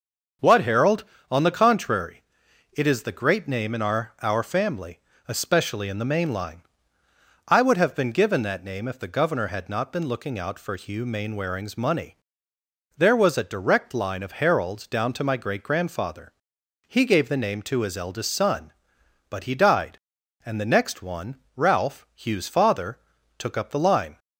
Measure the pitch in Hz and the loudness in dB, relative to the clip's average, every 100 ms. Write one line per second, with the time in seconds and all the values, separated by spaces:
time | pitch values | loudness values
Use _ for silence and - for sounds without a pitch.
0 | _ _ _ _ 147 180 117 113 170 214 | _ _ _ _ 6 6 6 4 4 2
1 | - _ _ 131 165 - 233 220 - 104 | -4 _ _ 2 2 4 4 4 0 -2
2 | 85 - _ _ _ _ _ - 147 120 | -2 -12 _ _ _ _ _ -2 0 0
3 | - - 131 208 156 123 110 113 107 110 | -4 -2 0 0 0 -4 -2 -2 0 0
4 | 110 _ 113 110 - 180 208 113 85 90 | -4 _ -2 0 0 -2 -2 -4 -10 -16
5 | _ _ - 113 - 170 - 104 101 98 | _ _ -8 -6 0 0 0 -6 -6 -4
6 | 123 156 170 104 85 82 _ _ _ _ | -2 -2 -2 -2 -6 -10 _ _ _ _
7 | _ _ _ _ - 190 262 190 165 - | _ _ _ _ 2 4 4 2 2 0
8 | 123 117 208 170 104 95 92 95 123 - | 0 2 2 2 0 -4 -6 -6 -6 -8
9 | 95 127 160 135 104 98 90 104 131 175 | -6 -2 0 0 -4 -6 -4 -4 -4 -4
10 | 160 120 147 110 90 101 - 95 - 104 | -4 -4 -6 -6 -6 -8 -8 -8 -6 -6
11 | 123 107 107 104 95 92 104 - 123 165 | -4 -4 -4 -6 -4 -6 -6 -4 -2 -2
12 | 87 _ _ _ _ _ _ _ _ - | -6 _ _ _ _ _ _ _ _ 2
13 | 180 240 190 135 - 101 104 196 - 123 | 2 6 4 2 -4 -4 2 2 0 -4
14 | 95 92 95 - 156 156 90 107 - 117 | -4 -4 -8 0 2 2 0 -6 -4 -2
15 | 117 127 139 131 104 98 - 151 175 - | -2 -2 -2 -2 -4 -6 -2 -2 -2 -4
16 | 90 85 - _ _ _ _ _ _ 247 | -6 -6 -20 _ _ _ _ _ _ 0
17 | 262 180 - 139 104 104 - 127 104 92 | 4 4 4 -2 -2 -4 -2 -2 -2 -4
18 | 90 98 - - - 76 73 _ _ _ | -8 -6 -6 0 0 0 -8 _ _ _
19 | _ _ _ 101 - 131 196 120 78 - | _ _ _ -10 -6 4 4 4 -2 -12
20 | _ _ _ _ - 107 104 196 247 - | _ _ _ _ -8 -4 2 2 0 -10
21 | 92 85 98 131 _ - 170 127 123 - | -10 -8 -10 -14 _ 0 2 2 0 -6
22 | _ _ 117 101 - 170 220 143 90 123 | _ _ -4 -4 0 2 2 2 -6 -12
23 | _ _ _ _ 120 113 104 143 175 165 | _ _ _ _ -6 -4 -4 0 2 2
24 | 82 - _ | -2 -14 _